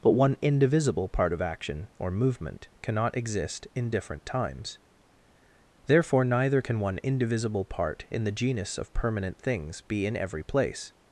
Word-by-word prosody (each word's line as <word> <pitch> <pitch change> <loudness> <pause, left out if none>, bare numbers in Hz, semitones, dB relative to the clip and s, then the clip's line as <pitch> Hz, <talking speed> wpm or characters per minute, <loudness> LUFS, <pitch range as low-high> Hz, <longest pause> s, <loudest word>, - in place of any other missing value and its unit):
But - - +8
one 135 +1 +5
indivisible 140 -6 +4
part 90 -2 +1
of 85 - -2
action 80 0 -5
or 90 - -3
movement 105 - -2
cannot 115 +2 0
exist 115 -5 -3
in 120 -2 -2
different 110 -4 -4
times; 65 0 -4 1.1
therefore 145 -3 +6
neither 130 +2 +4
can 120 -4 -2
one 95 -3 -1
indivisible 115 -6 0
part - - -4
in 115 - -2
the 105 - 0
genus 120 +3 -1
of - - -8
permanent 100 -6 -2
things 85 - -4
be 105 -2 -2
in 110 +4 -2
every 80 -5 -4
place. - - -1
115 Hz, 155 wpm, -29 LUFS, 95-130 Hz, 1.1 s, But